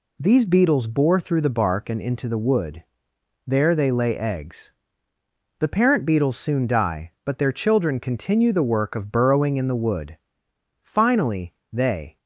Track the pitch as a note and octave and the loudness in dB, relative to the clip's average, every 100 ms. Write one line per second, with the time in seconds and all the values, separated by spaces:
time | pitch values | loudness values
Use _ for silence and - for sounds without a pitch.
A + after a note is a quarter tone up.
0 | _ _ D3+ B3+ G#3 F3+ F3+ C#3+ A2+ A#2 | _ _ 2 2 4 4 4 2 0 0
1 | D3+ F3+ - E3 D3 A#2 G2 F#2+ - A2+ | 2 2 0 0 0 0 0 0 -2 -6
2 | G2+ B2 A#2+ A2+ A2+ B2+ D#2+ D#2+ _ _ | -4 -4 -4 -2 0 0 -2 -10 _ _
3 | _ _ _ _ - C3+ D#3 D#3+ C#3 B2 | _ _ _ _ -2 0 2 2 2 2
4 | A#2+ - A2 F2 D2+ - - _ _ _ | 0 -2 -4 -4 -10 -16 -20 _ _ _
5 | _ _ _ _ _ _ D3+ F#3 B3 C4+ | _ _ _ _ _ _ -4 2 2 2
6 | D#3+ D#3 C#3+ B2 - C#3+ A#2+ A#2+ F#2 D#2+ | 2 2 2 -2 -2 -2 2 0 0 -4
7 | E2+ _ - C3+ C#3 - G#3+ A3 E3 C3 | -12 _ -8 -2 -2 0 0 2 0 -4
8 | - A#2+ - G#3+ A#3 F#3 B2+ A2 G#2+ A2+ | -4 -6 -2 2 2 2 0 0 -2 -6
9 | G#2 A#2 C3 C#3 D3 C3+ C3 B2 A2+ F#2 | -4 0 2 2 2 0 -2 -2 -2 -2
10 | D2 D#2+ _ _ _ _ _ _ _ - | -6 -16 _ _ _ _ _ _ _ 0
11 | A3+ A#3+ C3+ G2 F2 _ _ A2 B2+ F#2 | 2 2 0 -4 -8 _ _ -2 -2 -2
12 | D2 _ | -8 _